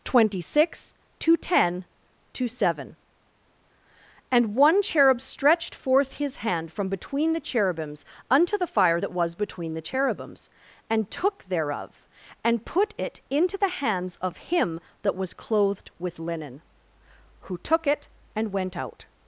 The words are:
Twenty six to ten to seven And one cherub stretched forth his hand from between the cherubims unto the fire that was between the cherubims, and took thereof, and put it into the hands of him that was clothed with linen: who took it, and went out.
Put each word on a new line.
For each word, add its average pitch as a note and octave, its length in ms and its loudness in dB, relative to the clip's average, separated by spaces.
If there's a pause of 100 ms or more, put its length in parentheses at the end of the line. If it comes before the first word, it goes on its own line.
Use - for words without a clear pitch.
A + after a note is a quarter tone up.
Twenty A3+ 600 2
six - 300 -6 (240)
to E4 180 4
ten F3+ 480 0 (480)
to B3+ 140 -4
seven D#3 500 -2 (1300)
And A#3 240 2
one D#4 260 6
cherub C4+ 400 2
stretched - 540 0
forth C4+ 420 0
his C4+ 200 -4
hand E3+ 360 -4
from G3 160 -2
between C#4+ 440 -2
the E4 60 -2
cherubims D#3+ 640 -2 (260)
unto E4+ 280 4
the F4+ 100 0
fire F3 320 4
that F3 140 -2
was E3+ 240 -2
between F3 380 -6
the D#3+ 80 -6
cherubims, F#3+ 680 -4 (400)
and A3 220 -2
took - 340 -2
thereof, D3 640 -4 (360)
and A#3 220 0
put - 320 0
it - 320 -6
into E4 280 0
the F#4 220 -2
hands F#3 380 -2
of F3+ 200 -4
him F#3 420 -2 (220)
that - 160 0
was F#3 160 -4
clothed G3+ 680 -2
with F3 180 -6
linen: D#3+ 460 -6 (800)
who F3+ 160 -6
took - 280 -2
it, C#4+ 220 -2 (280)
and G#3+ 180 -2
went F#3 240 -2
out. C3 300 -8 (200)